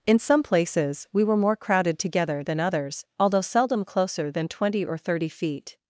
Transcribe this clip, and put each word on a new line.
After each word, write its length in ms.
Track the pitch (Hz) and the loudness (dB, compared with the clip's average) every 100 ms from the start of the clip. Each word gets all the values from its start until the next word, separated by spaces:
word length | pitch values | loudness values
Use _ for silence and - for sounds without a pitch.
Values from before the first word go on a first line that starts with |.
| - | 4
In 100 | 220 | 2
some 240 | - 294 | 4 2
places 680 | 285 175 170 170 143 143 - | 4 0 2 0 -2 -4 -4
we 100 | 196 | 0
were 140 | 214 214 | 2 2
more 180 | 202 | 2
crowded 440 | 214 - 185 175 160 | 0 0 2 2 -2
together 440 | 180 180 160 147 | -2 -2 -2 -4
than 160 | 147 160 | -4 -2
others, 460 | 175 170 139 - - - | 0 -2 -6 -10 -16 0
although 220 | 196 190 | 2 2
seldom 440 | 185 233 254 233 | 2 0 2 -2
closer 460 | 190 196 185 - 147 | -2 -2 -2 -2 -4
than 160 | 156 160 | -4 -6
twenty 360 | - 208 208 | -2 -2 -2
or 140 | 175 160 | -4 -4
thirty 320 | - 170 160 | -4 -2 -4
feet. 480 | - 165 143 - - _ | -4 -4 -4 -12 -20 _